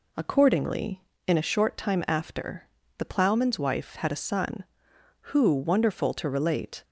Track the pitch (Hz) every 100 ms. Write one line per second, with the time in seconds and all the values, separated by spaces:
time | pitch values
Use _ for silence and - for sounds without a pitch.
0 | _ - - - 277 170 139 - - 185
1 | _ _ - 170 - - 220 - - 190
2 | - 160 - - - - _ _ _ -
3 | - - 190 226 254 196 139 127 - -
4 | 156 151 - 202 - - - _ _ _
5 | _ _ - 294 220 139 160 202 226 -
6 | 135 135 147 139 160 143 - - _